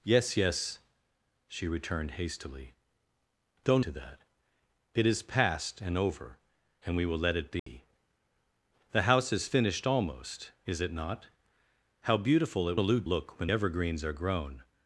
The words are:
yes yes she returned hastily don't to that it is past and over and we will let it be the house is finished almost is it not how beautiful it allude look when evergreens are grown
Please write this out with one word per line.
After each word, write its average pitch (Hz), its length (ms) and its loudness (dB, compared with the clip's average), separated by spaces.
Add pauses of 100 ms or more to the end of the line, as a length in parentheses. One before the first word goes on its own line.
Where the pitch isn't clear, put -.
yes 117 320 4
yes - 440 0 (680)
she - 200 -6
returned 82 440 -4
hastily 69 640 -8 (880)
don't 131 200 4
to 76 100 -4
that - 260 -12 (760)
it 113 120 4
is 110 160 2
past 95 580 0
and 90 160 -2
over 92 420 -2 (480)
and 87 100 0
we 87 80 2
will 82 140 0
let 85 180 2
it 80 140 -4
be 62 320 -8 (1080)
the 104 100 2
house 123 280 4
is 98 160 -2
finished 113 380 2
almost 92 680 -2 (140)
is 85 160 -4
it 87 100 -2
not 82 360 -6 (760)
how 113 160 4
beautiful 113 520 2
it 87 100 0
allude 107 280 2
look 82 340 -2
when 85 100 -2
evergreens 87 540 0
are 78 80 -2
grown 73 500 -4 (240)